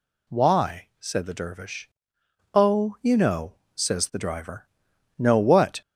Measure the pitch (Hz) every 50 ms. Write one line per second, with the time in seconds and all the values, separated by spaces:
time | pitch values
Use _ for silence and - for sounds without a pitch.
0 | _ _ _ _ _ _ - 117 123 156 185 180 113 80 82 87 - _ _ _
1 | - - - 101 87 92 87 - 90 85 90 92 98 - - - - _ _ _
2 | _ _ _ _ _ _ _ _ _ _ - 202 202 202 202 208 208 214 208 _
3 | - 240 247 226 185 117 90 82 80 82 _ _ _ _ _ - - - 101 87
4 | - - - 98 - 87 80 82 80 - 87 98 _ _ _ _ _ _ _ _
5 | _ _ _ - 120 120 117 110 104 117 170 190 143 92 - - _ _ _